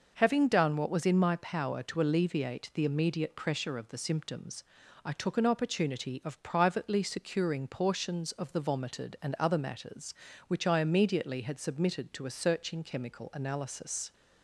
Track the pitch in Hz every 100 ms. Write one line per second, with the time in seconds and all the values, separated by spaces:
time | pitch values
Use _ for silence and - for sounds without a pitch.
0 | _ - 226 285 285 190 156 151 151 180
1 | 185 185 175 170 - 170 135 127 120 160
2 | 151 165 180 156 127 123 - - 147 143
3 | 165 165 151 - - 151 160 127 110 123
4 | - 156 - 123 - - _ - - -
5 | - 143 190 233 233 233 240 - 156 127
6 | - 127 156 - - 170 180 196 - 202
7 | 185 185 - 202 175 139 135 - 185 185
8 | - 175 165 - 170 170 147 135 127 -
9 | 123 - 135 135 160 170 135 - - -
10 | - - - - - 175 185 165 156 180
11 | 208 180 143 131 117 143 - 139 180 160
12 | 123 - 135 - 175 165 - 165 160 135
13 | 120 - 117 151 135 143 135 - - -
14 | - _ _ _